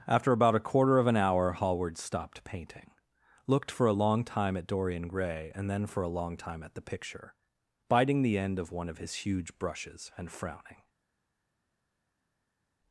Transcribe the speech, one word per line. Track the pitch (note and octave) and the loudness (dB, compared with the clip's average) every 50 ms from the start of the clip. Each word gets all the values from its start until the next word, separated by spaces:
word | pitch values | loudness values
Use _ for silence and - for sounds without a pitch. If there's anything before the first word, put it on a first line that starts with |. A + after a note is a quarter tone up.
| - | 0
After | - A#2+ A#2+ - C#3 | 2 0 2 4 4
about | B2 A2 A#2+ A#2 G#2 | 4 6 6 6 6
a | A2 | 4
quarter | - - - C3+ C3 C3 C3+ | 0 2 2 4 6 6 6
of | C3 A#2+ | 6 6
an | A#2+ A#2 | 4 4
hour | G#2+ G2 F#2+ F#2 F#2 F2+ F2+ | 4 4 4 4 4 2 2
Hallward | F2+ - G#2 F#2 F#2 F2 F2+ E2+ E2 | 0 0 0 0 0 0 -2 -4 -4
stopped | - - - - F2+ D2+ C#2 - - _ | -8 -8 -6 -6 -6 -6 -8 -16 -18 _
painting, | - - F2 D#2 - - - - - _ _ _ _ _ _ _ _ _ _ _ | -12 -10 -10 -12 -12 -16 -20 -20 -20 _ _ _ _ _ _ _ _ _ _ _
looked | - C3 C#3 - - | 0 0 0 0 -4
for | - - B2+ | 0 4 4
a | A2+ G#2 | 4 6
long | G2+ G#2 G#2+ G#2+ A2+ A#2 | 4 4 4 4 2 0
time | - - A2 G2+ F#2+ F#2+ | -2 -2 0 0 0 0
at | F#2 F2 | -2 -4
Dorian | - G#2 F#2+ F#2+ F#2 F2 E2+ F2 | -2 -2 0 0 -2 -2 -4 -6
Gray, | E2+ F#2 F#2+ F#2 F2 D#2+ D#2+ D#2+ D#2+ - | -4 -4 -2 -2 -2 -4 -6 -10 -10 -8
and | G2 G2+ G2 | -6 -4 -2
then | G2 G2+ G#2 | -2 -2 -4
for | G2+ - G2+ | -2 -2 -4
a | F2+ F2 | -4 -2
long | E2+ F2 F2 E2+ E2+ | -2 -4 -4 -4 -6
time | - - F2 E2 E2 D#2+ | -8 -10 -10 -10 -10 -12
at | D#2 _ | -14 _
the | - | -16
picture, | - - - - - - - - - - _ _ _ _ _ _ _ _ _ _ _ | -10 -10 -10 -10 -10 -14 -14 -14 -18 -18 _ _ _ _ _ _ _ _ _ _ _
biting | _ B2 A#2+ C3 C3+ C#3+ C#3+ C3 | _ 4 4 4 4 2 2 2
the | A#2 G#2 | 2 2
end | G2 F#2+ F#2+ F#2+ | 2 0 0 -2
of | F#2 F2 D#2+ | -4 -4 -6
one | F2 F2 F2 E2+ | -6 -8 -8 -8
of | E2 | -8
his | - F2 E2+ - | -10 -10 -10 -10
huge | - - G2+ G2 F#2 E2+ - - _ | -6 -4 -2 -2 -2 -4 -6 -8 _
brushes | F#2+ E2+ D#2 - - E2+ D#2 - - - - | -6 -6 -6 -8 -12 -14 -14 -18 -18 -16 -12
and | - F2+ D#2+ | -12 -12 -12
frowning. | - - - E2+ D2+ E2 - - - - _ _ _ _ _ _ _ _ _ _ _ _ _ _ _ _ _ _ _ _ _ _ _ _ _ _ _ _ _ _ _ _ _ _ _ _ _ _ _ _ _ _ | -10 -10 -10 -10 -10 -12 -18 -20 -20 -20 _ _ _ _ _ _ _ _ _ _ _ _ _ _ _ _ _ _ _ _ _ _ _ _ _ _ _ _ _ _ _ _ _ _ _ _ _ _ _ _ _ _